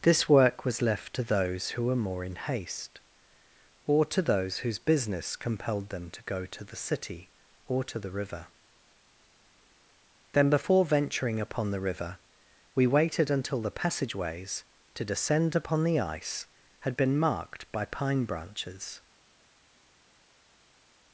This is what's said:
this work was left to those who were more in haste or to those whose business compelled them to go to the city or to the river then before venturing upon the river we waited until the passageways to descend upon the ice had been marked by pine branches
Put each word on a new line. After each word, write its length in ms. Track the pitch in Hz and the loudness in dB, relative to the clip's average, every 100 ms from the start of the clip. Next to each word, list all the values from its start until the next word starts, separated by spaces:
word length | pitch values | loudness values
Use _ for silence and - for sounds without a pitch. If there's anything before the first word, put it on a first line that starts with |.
this 240 | 170 165 - | 6 4 8
work 380 | 143 127 - | 8 8 4
was 160 | 131 113 | -4 0
left 320 | 113 104 - | 0 0 -4
to 100 | - | -6
those 480 | 113 101 90 92 - | 0 0 0 -2 -4
who 140 | - | -2
were 100 | 120 | 0
more 280 | 127 101 92 | 0 0 -2
in 120 | 90 | -6
haste 640 | 90 - 123 87 - - - _ _ _ _ _ _ _ _ | -6 -4 -4 -6 -10 -10 -16 _ _ _ _ _ _ _ _
or 180 | - 147 | 2 2
to 180 | 156 - | 4 2
those 360 | 151 101 95 - | 2 2 0 -4
whose 200 | 123 107 | -4 -2
business 560 | - 156 107 90 - | 2 2 2 -4 -6
compelled 540 | - 120 110 - 104 101 | -6 -4 -4 -2 -4 -4
them 200 | 90 87 | -8 -8
to 140 | - | -12
go 240 | - 95 92 | -6 -6 -6
to 160 | - | -10
the 120 | 98 | -12
city 540 | - - 143 - 87 92 _ _ _ - | -12 -4 -4 -4 -12 -12 _ _ _ -4
or 160 | 127 | -4
to 160 | 127 117 | -2 -6
the 100 | 98 | -6
river 380 | 98 101 85 87 _ _ _ _ _ _ _ _ _ _ _ _ _ _ _ _ _ _ | -6 -6 -8 -12 _ _ _ _ _ _ _ _ _ _ _ _ _ _ _ _ _ _
then 160 | 143 143 | 4 6
before 360 | 143 - 190 | 4 6 4
venturing 540 | 165 147 143 - 123 110 | 6 2 2 -2 -2 -2
upon 300 | 107 - 104 | -2 -2 -2
the 120 | 98 | 0
river 360 | 95 90 87 92 _ _ _ _ _ | -2 -2 -8 -10 _ _ _ _ _
we 140 | - 127 | 2 4
waited 420 | 143 165 - 151 | 4 2 2 2
until 320 | 139 - 131 | 2 0 -2
the 80 | 107 | -2
passageways 960 | - 175 - 120 101 85 85 95 - - _ _ | -2 -4 -2 -4 -2 -4 -6 -8 -10 -12 _ _
to 100 | - | -8
descend 500 | 107 98 - 156 165 | -4 -4 0 2 2
upon 280 | 165 - 156 | 0 0 0
the 160 | 165 160 | 2 2
ice 480 | 87 80 - - - _ _ _ | 0 -6 -8 -10 -12 _ _ _
had 180 | 139 123 | -6 0
been 220 | 131 143 | 2 2
marked 520 | 160 92 - - - | 2 0 -6 -14 -8
by 140 | 107 | -6
pine 400 | 104 - 139 139 | -6 -4 -2 0
branches 760 | 113 82 85 104 - 92 - - _ _ _ _ _ _ _ _ _ _ _ _ _ _ _ _ _ _ _ _ _ | -2 -4 -8 -10 -10 -12 -14 -16 _ _ _ _ _ _ _ _ _ _ _ _ _ _ _ _ _ _ _ _ _